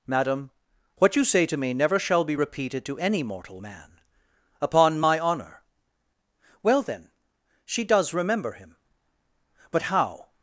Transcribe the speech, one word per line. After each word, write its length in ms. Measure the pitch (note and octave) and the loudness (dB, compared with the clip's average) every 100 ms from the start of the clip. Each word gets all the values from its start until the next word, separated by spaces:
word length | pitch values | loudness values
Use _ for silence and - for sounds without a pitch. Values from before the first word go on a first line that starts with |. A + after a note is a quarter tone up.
| - | -2
"Madam, 420 | C3 C3+ C3+ C3+ _ _ _ _ _ | -2 0 -4 -8 _ _ _ _ _
what 180 | G3 | 2
you 80 | C#4 | 4
say 220 | C#4 F#3 | 2 2
to 120 | D#3+ D3 | 2 -2
me 160 | C3 | -2
never 260 | B2+ D3+ F#3+ | 0 2 0
shall 240 | - F3 | 0 0
be 120 | D3+ | 0
repeated 520 | D3 D3 - C3 C3+ | -2 -4 -4 -8 -8
to 140 | B2+ C3+ | -8 -4
any 240 | F#3 G#3 | -2 -2
mortal 380 | A#2+ F#2+ F2 F#2+ | -4 -8 -12 -16
man, 400 | G#2 F#2 C#2+ E2 _ _ _ _ _ _ | -16 -16 -20 _ _ _ _ _ _ _
upon 400 | C#3+ D#3+ D#3+ D#3 | 2 4 4 4
my 220 | D#3 D#3+ | 2 2
honor." 420 | E3 E3 E2 - _ _ _ _ _ _ _ _ _ _ | 0 -4 -8 -20 _ _ _ _ _ _ _ _ _ _
"Well, 180 | G#3 C#4 | 2 2
then, 300 | A3 G2 - _ _ _ _ _ | 0 -10 -14 _ _ _ _ _
she 200 | - - | -8 -6
does 280 | A3 G#3+ E3 | 2 2 2
remember 420 | E3 F3+ A3+ A#2+ | -2 -2 -2 -4
him." 220 | - F2+ _ _ _ _ _ _ _ _ _ _ | -10 -20 _ _ _ _ _ _ _ _ _ _
"But 140 | E3 | -4
how?" 460 | - F#3 A2 D#2+ - _ | 0 0 0 -6 -20 _